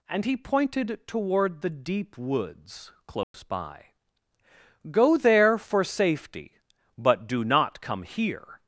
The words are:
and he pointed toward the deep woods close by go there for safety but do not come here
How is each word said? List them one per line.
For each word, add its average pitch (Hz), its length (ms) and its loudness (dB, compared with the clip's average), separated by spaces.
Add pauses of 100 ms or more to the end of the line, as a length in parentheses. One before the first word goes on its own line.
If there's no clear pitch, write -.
and 202 180 -4
he 262 120 -2
pointed 269 680 -2
toward 190 540 -2
the 180 80 -4
deep 170 480 -8
woods 104 760 -6 (160)
close - 360 -8
by 80 440 -10 (1040)
go 269 260 6
there 220 400 6
for 196 260 -2
safety 156 760 -2 (380)
but 117 300 2
do 117 180 -2
not 135 360 0
come 95 220 -6
here - 520 -8 (120)